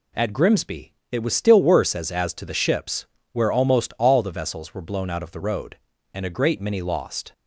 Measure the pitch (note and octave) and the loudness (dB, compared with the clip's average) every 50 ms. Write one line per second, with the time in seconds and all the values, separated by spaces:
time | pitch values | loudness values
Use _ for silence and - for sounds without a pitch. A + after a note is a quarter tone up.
0 | _ _ _ - A#2+ A2 G#2 B2+ D#3+ G3+ A3+ F3 - - F#2 C#2+ D2 _ _ _ | _ _ _ -4 -4 -4 0 2 4 4 4 2 0 -4 -10 -10 -10 _ _ _
1 | _ _ - A#2+ A2 A#2 - - - A3+ A3+ G#3 C#3 D#3 F#3 C#3+ F#2+ - - F2 | _ _ -6 -4 -4 -2 -4 2 6 8 8 8 8 6 6 6 4 2 -2 -4
2 | E2 - F2+ F2+ F2+ F2 - - G2 E2 F2+ - - - C3+ E2 - - - - | -6 -4 -2 -2 -2 -2 -4 -8 -12 -8 -6 -4 0 0 -2 -2 -4 -8 -10 -10
3 | - _ _ _ _ _ _ A#2+ A2+ G#2 F#2+ B2 C3 C3+ C3 - A2+ - - - | -10 _ _ _ _ _ _ -2 0 0 2 2 2 4 2 2 0 -2 -6 0
4 | A#2 B2+ C3+ B2+ F#2+ F#2+ E2+ F2+ D#2+ - - E2 D#2 - _ F#2+ F2 E2 G2+ G2 | 2 4 4 4 0 -2 -6 -6 -8 -8 -8 -10 -12 -12 _ -12 -8 -6 -4 -4
5 | F#2+ F#2 F2 F2 E2 - - E2+ E2+ G#2+ G#2 E2 A#1+ A#1 - _ _ _ _ _ | -4 -4 -4 -6 -6 -8 -10 -8 -6 -4 -4 -4 -6 -10 -16 _ _ _ _ _
6 | _ _ - G2 F#2+ F#2 F2 G#2+ C3 E3 D#3 - G2 G#2 G#2 F#2+ F2 F2 E2+ D2 | _ _ -10 -8 -8 -6 -4 -2 -2 -2 -2 -2 -6 -6 -4 -4 -4 -4 -4 -4
7 | C2+ - - - - - _ _ _ | -6 -8 -12 -12 -14 -14 _ _ _